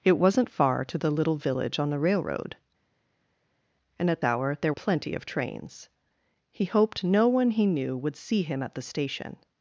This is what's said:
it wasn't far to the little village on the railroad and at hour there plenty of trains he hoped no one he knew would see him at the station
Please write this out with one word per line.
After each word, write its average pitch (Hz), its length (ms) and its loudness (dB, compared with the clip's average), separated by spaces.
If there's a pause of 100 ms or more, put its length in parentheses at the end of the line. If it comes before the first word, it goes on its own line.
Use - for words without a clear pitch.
it 185 140 6
wasn't 196 320 4
far 131 360 2
to - 120 -8
the 156 140 0
little 156 240 0
village 131 420 -2
on 147 140 -2
the 143 80 -2
railroad 160 560 0 (1400)
and 180 100 0
at 165 140 -2
hour 131 380 0
there 156 120 0
plenty - 420 -2
of - 140 -8
trains - 640 -8 (600)
he - 140 -4
hoped 214 400 0
no 202 240 4
one 247 240 2
he 214 140 2
knew 131 300 0
would 143 200 -4
see 214 260 -2
him 143 200 -4
at - 120 -8
the 131 80 -8
station - 540 -6 (240)